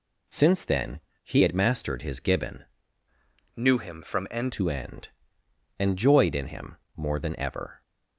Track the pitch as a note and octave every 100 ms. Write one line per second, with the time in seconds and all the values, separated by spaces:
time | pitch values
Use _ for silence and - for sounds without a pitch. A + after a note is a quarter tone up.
0 | _ _ _ - D#3 F#3 - C#2 A1 B1
1 | _ _ - A#2+ F#2 F#2 G#2 B2+ - B1+
2 | D2+ C2+ - F#2 A1+ - - _ _ _
3 | _ _ _ _ _ - C3 B2 G2 E2
4 | D#2+ G2 F#2+ A#2 B2+ - F2+ C#2 A#1 -
5 | - _ _ _ _ _ _ - G2 F#2
6 | A#2+ C#3+ F#2 D2 C#2 - - - _ -
7 | D2+ D2 D#2 - C2+ - G1+ - _ _
8 | _